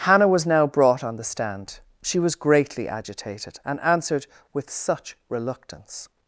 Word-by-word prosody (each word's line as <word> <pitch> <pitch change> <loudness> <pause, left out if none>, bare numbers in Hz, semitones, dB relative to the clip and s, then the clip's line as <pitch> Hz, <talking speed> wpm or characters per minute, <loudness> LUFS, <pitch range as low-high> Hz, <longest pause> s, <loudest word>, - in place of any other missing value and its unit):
Hannah 195 +2 +8
was 180 -3 +3
now 160 -2 +5
brought 135 -3 +4
on 115 -1 -6
the 115 - -11
stand. 100 -4 -6 0.2
She - - -1
was 175 -2 +2
greatly 145 -5 +2
agitated, 105 -1 -10
and 140 +2 -5
answered 160 -4 +1 0.3
with 140 -1 -6
such - - -4
reluctance. 125 +2 -8
140 Hz, 155 wpm, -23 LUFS, 115-160 Hz, 0.3 s, Hannah